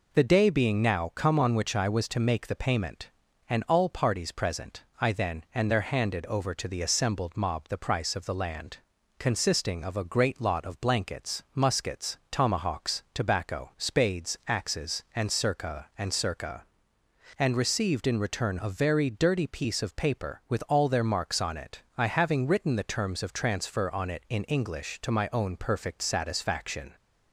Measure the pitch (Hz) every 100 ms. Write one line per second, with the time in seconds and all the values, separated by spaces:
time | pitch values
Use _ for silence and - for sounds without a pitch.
0 | _ - 127 180 208 147 117 104 113 92
1 | 85 - 156 156 123 113 - 104 98 110
2 | - 123 117 117 - - - 123 85 -
3 | - _ _ _ - 117 - 165 185 -
4 | 123 95 82 - 92 - - - _ -
5 | 120 101 92 82 - 123 107 110 - 135
6 | 110 85 - 107 92 87 92 90 82 -
7 | 120 95 87 - 98 80 - 98 - 92
8 | 80 98 - 95 87 73 - - _ _
9 | _ _ 131 113 - 90 - 87 92 98
10 | 87 120 127 - 110 85 95 85 120 123
11 | - 67 - - _ - 131 - - -
12 | - - _ - 127 90 85 73 - -
13 | _ - 117 95 - 71 65 _ - -
14 | 113 90 85 - - 107 - - 73 -
15 | _ - 104 - 113 87 85 76 - -
16 | 98 - 98 82 78 - - _ _ _
17 | _ _ - - 135 123 120 - 214 127
18 | 135 113 101 - 113 92 104 95 143 151
19 | 143 107 165 185 147 - 127 - 104 -
20 | 151 127 73 - _ 117 - 147 147 123
21 | 113 98 85 - 90 78 65 - _ -
22 | 117 - 170 143 127 196 160 113 - -
23 | 98 90 101 - 127 95 - - 92 95
24 | 92 85 _ 113 - 147 104 76 - -
25 | - 110 104 120 98 87 - 101 92 -
26 | - 92 82 - - 82 - - 69 -
27 | _ _ _